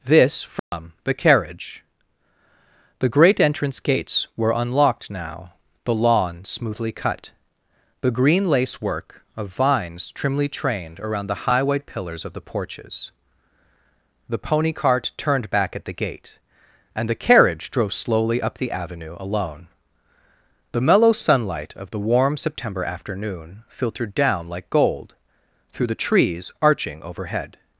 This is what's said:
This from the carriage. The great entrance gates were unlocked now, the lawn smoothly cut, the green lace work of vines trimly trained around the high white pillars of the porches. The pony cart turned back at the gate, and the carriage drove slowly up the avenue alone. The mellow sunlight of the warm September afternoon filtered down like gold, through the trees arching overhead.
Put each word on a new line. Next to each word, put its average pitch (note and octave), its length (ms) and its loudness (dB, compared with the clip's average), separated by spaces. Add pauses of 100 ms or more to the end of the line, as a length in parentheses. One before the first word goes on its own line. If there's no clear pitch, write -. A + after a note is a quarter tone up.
This C#3 380 4
from - 520 -10 (100)
the C3+ 100 -2
carriage. G2 720 0 (1120)
The B2+ 100 2
great E3 320 6
entrance D3 400 0
gates - 560 -2
were A2+ 160 2
unlocked A#2+ 580 0
now, E2+ 440 -10 (280)
the B2 100 0
lawn G#2 520 2
smoothly A2+ 480 -6
cut, - 380 -6 (680)
the B2 120 0
green D3+ 380 2
lace B2+ 320 2
work - 440 -6 (100)
of G2+ 180 -8
vines G#2+ 600 -2
trimly C#3+ 360 -2
trained F2+ 520 -6
around G#2+ 260 -4
the G2+ 240 -4
high B2+ 140 2
white C#3 240 -2
pillars F2 380 -6
of F2+ 80 -8
the - 120 -12
porches. - 680 -8 (1160)
The A2+ 80 -2
pony D#3 340 0
cart B2+ 460 0
turned C3 320 -2
back G2 260 0
at G2 100 -8
the F#2+ 120 -8
gate, - 400 -8 (580)
and A2+ 140 -2
the A#2 60 0
carriage A#2 560 4
drove G#2+ 220 0
slowly A2+ 460 2
up - 200 -4
the B2+ 120 -4
avenue E2+ 480 -8
alone. F2+ 480 -4 (1040)
The A#2 80 0
mellow G#3 300 6
sunlight G#2 640 2
of G2 140 -10
the G#2+ 100 -6
warm B2 380 2
September G2+ 460 -4
afternoon F#2+ 840 -8
filtered A2+ 460 -6
down G#2 340 0
like F2 220 -8
gold, G#2+ 460 0 (560)
through B2 160 -2
the A2+ 160 -4
trees G2 480 0 (100)
arching G#2+ 400 2
overhead. F2 560 -8 (220)